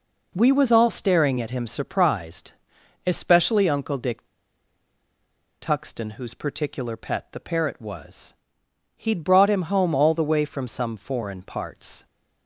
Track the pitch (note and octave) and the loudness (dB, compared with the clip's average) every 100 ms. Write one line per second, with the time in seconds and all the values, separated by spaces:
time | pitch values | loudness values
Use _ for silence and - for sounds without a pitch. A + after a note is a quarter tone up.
0 | _ _ _ F3 B3 C#4 B3+ A3+ A#3 - | _ _ _ 2 2 4 4 4 4 0
1 | G3 F3+ C#3+ B2+ A2+ B2+ A#2+ - C#3 - | 2 2 2 0 -4 -6 -6 -6 -4 2
2 | E3+ G#2 E2+ - - _ _ _ _ _ | 2 0 -6 -16 -20 _ _ _ _ _
3 | - E3+ - F3 - A3 G3 C#3+ C3+ C#3 | -4 -4 4 4 6 2 2 0 -2 -4
4 | B2 A2+ _ _ _ _ _ _ _ _ | -2 -6 _ _ _ _ _ _ _ _
5 | _ _ _ _ _ _ - D3+ - - | _ _ _ _ _ _ -4 -4 -4 -8
6 | G#2+ G#2 A#2+ - D3 - D3 - A#2+ A2+ | -8 -8 -10 -6 -8 -4 -6 -4 -6 -6
7 | - A2+ _ - - E3 D#3 - G#2+ F2 | -4 -6 _ -14 -4 -2 -2 -4 -10 -10
8 | E2 - - _ _ _ _ _ _ _ | -12 -20 -20 _ _ _ _ _ _ _
9 | A3+ F#3+ D#3+ F#3 G3+ G3 D#3+ G3 F3+ C#3+ | -4 -4 4 4 6 2 0 0 2 4
10 | D3+ D#3+ D3+ D#3 D3+ C#3 B2+ - A#2 A2 | 4 2 0 0 0 -4 -8 -4 -6 -6
11 | - B2+ G#2 F#2+ - A2 F2 - - - | -6 -4 -4 -8 -8 -8 -8 -12 -18 -18
12 | _ _ _ _ | _ _ _ _